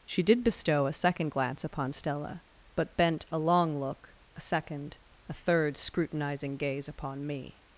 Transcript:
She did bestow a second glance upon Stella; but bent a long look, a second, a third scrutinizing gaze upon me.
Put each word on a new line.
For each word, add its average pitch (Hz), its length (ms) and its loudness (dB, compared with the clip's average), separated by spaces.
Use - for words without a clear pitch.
She - 180 0
did 233 200 6
bestow 151 440 2
a 147 60 -2
second 170 360 2
glance 135 340 -2
upon 139 300 -4
Stella; 147 520 -6
but - 220 -2
bent 165 340 2
a 165 80 -2
long 160 400 4
look, - 360 -6
a - 60 -12
second, 151 560 -4
a 156 40 -6
third 156 440 2
scrutinizing 143 800 -2
gaze 139 320 -2
upon 139 380 -8
me. 143 320 -8